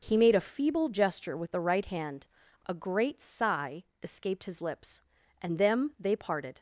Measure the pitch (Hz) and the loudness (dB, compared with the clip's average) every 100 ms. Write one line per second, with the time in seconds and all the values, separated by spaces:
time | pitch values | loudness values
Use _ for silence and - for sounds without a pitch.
0 | - 220 233 202 - - 294 311 311 202 | 4 6 8 6 0 -2 0 2 0 2
1 | 196 - - 151 170 180 175 185 202 175 | 2 2 -6 -6 -4 -2 2 0 0 -6
2 | 151 139 - _ _ _ - 175 190 185 | -6 -8 -14 _ _ _ -8 -6 -2 0
3 | 262 - - - 220 160 143 151 _ _ | 0 -2 -6 -2 0 0 -4 -10 _ _
4 | 180 - 196 185 - 170 165 135 - - | -12 -6 -4 -4 -6 -6 -6 -6 -8 -10
5 | _ _ _ _ 175 165 202 233 294 - | _ _ _ _ -4 2 4 4 -2 -4
6 | 196 214 - 151 135 - | -2 -2 -2 -4 -6 -12